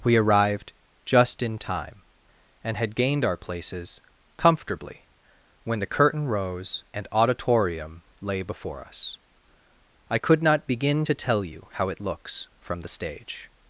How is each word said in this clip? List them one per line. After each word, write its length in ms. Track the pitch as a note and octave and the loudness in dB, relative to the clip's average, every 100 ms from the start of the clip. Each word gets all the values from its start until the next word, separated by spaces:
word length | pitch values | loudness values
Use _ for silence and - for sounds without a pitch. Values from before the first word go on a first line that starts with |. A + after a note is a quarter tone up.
We 120 | A#2+ | 4
arrived 580 | A#2 G#2+ G#2 G#2 G#2 - _ _ _ | 4 6 6 4 0 -8 _ _ _
just 380 | - B2 B2 - | 4 6 6 0
in 140 | A#2 A2 | -4 -4
time 440 | - F2+ - - _ _ _ _ _ _ | -4 -6 -6 -16 _ _ _ _ _ _
and 140 | A2+ G#2+ | -6 -4
had 180 | A2+ | -4
gained 300 | G#2+ B2+ C#3+ | 0 0 2
our 120 | A#2 F2 | 0 -2
places 640 | - F2 - F2+ F2 - _ _ _ - | -6 -8 -6 -8 -10 -12 _ _ _ 2
comfortably 680 | E3+ D#3+ - E2+ - - _ _ _ _ _ _ | 4 4 -4 -8 -8 -16 _ _ _ _ _ _
when 160 | A2+ A2+ | -6 -4
the 60 | |
curtain 420 | G2 - C#3+ D3+ D3 | -4 2 2 2 -2
rose 560 | G#2 F#2 F2+ F#2 - _ | -2 -2 -6 -8 -10 _
and 140 | G2+ G2 | -10 -2
Auditorium 880 | A2 A#2 B2 - A#2+ F#2+ E2 D#2 E2 _ _ | 2 4 2 2 4 2 -2 -10 -14 _ _
lay 200 | G2+ F#2+ | -4 -4
before 400 | F#2 - F2 C#2 | -4 -8 -8 -10
us. 360 | - - - - _ _ _ _ _ _ _ _ _ | -8 -8 -8 -10 _ _ _ _ _ _ _ _ _
I 80 | A#2 | -4
could 260 | - D#3 | 2 4
not 260 | D#3+ D3+ - | 4 2 0
begin 380 | A#2+ C#3 D3 | 0 2 2
to 100 | D#3 | 0
tell 300 | D3 - A2 | -2 0 0
you 240 | F#2 E2+ - | 0 -10 -14
how 160 | - F#2+ | -4 -2
it 100 | F2 | -2
looks 480 | G2 D#2+ - - - _ | -4 -6 -8 -10 -12 _
from 220 | - F2 | -8 -6
the 60 | E2 | -6
stage. 600 | - E2 D2+ - - - _ | -6 -6 -8 -14 -16 -16 _